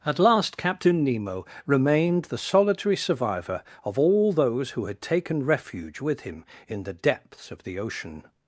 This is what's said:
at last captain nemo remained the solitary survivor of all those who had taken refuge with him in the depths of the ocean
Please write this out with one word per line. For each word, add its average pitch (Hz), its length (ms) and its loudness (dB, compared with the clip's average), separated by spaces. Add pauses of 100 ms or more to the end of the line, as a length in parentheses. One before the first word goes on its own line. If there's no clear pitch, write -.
at 151 140 0
last 214 400 4
captain 175 460 2
nemo 104 420 -2 (220)
remained 151 580 2
the 123 140 -8
solitary 202 580 2
survivor 101 680 -4 (180)
of 104 160 -4
all 202 320 4
those 135 400 0
who 110 140 -4
had 101 160 -8
taken 165 440 -2
refuge 90 540 -4
with 147 220 -4
him 82 240 -12 (240)
in 101 160 -8
the 98 80 -8
depths - 580 -4
of - 140 -18
the 92 140 -8
ocean 85 440 -8 (240)